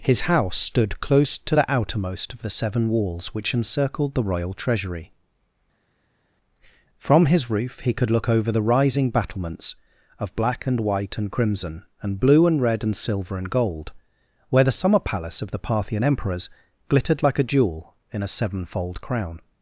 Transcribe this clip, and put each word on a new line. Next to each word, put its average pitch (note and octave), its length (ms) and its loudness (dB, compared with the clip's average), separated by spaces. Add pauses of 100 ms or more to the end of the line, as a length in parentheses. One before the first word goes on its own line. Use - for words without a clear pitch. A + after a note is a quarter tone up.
His B2+ 200 4
house C3+ 360 0
stood - 420 2
close C#3+ 380 4
to - 180 -2
the D3 160 2
outermost G#2 600 -2
of - 100 -14
the A2 80 -6
seven A2+ 380 0
walls G2+ 460 -2
which G#2+ 200 -4
encircled C#3 600 0
the B2 80 0
royal F2+ 300 -4
treasury. F#2+ 580 -6 (1900)
From D#3 280 4
his C#3 220 2
roof A#2 320 -4
he B2 140 0
could A2+ 160 0
look A2+ 180 0
over A2+ 240 2
the G#2+ 100 0
rising C3 480 2
battlements F2+ 680 -4 (420)
of - 180 -6
black A#2 300 -2
and B2+ 160 0
white G2+ 340 -2
and G#2 160 -4
crimson G2 540 -2 (160)
and G2 180 -4
blue D3 260 6
and D#3+ 140 2
red A2+ 240 0
and G#2+ 100 0
silver G2 440 0
and F#2 100 -8
gold, F#2 440 -2 (580)
where C3 140 4
the C3 80 2
summer G3+ 280 4
palace E2 400 -4
of G2+ 120 -6
the - 60 -6
Parthian G#2+ 460 -2
emperors G#2+ 460 -2 (400)
glittered C#3+ 320 2
like C#3+ 160 2
a C#3 60 2
jewel G#2 520 -2 (140)
in G#2 120 -6
a G2+ 60 -4
sevenfold F#2 720 -2
crown. F#2 400 -6 (220)